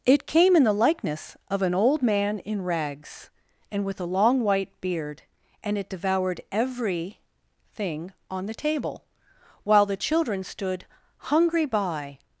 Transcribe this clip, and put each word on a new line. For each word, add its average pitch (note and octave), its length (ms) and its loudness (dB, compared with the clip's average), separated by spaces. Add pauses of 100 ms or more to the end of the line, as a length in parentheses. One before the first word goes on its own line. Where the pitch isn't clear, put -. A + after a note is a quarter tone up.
It C#4 200 4
came F4+ 300 4
in D4+ 80 6
the A3 100 4
likeness G#3 640 -2 (120)
of F#3+ 120 -2
an F3+ 140 2
old B3 260 2
man G#3 380 0
in G#3 240 -6
rags, D3+ 680 -6 (420)
and G3+ 140 -2
with G3 160 -6
a F3+ 40 -2
long G#3 360 2
white G3 280 0 (120)
beard, D#3 400 -4 (420)
and G#3 140 -2
it G3+ 120 -6
devoured F#3 520 -2 (100)
every G#3 680 -4 (560)
thing F3 360 -6 (180)
on F#3 180 -6
the A3+ 80 -8
table, D4 480 -4 (600)
while G#3 220 6
the G3 120 -4
children B3+ 460 -2
stood F#3 420 -6 (320)
hungry E4 480 2
by! D#3+ 520 -4 (240)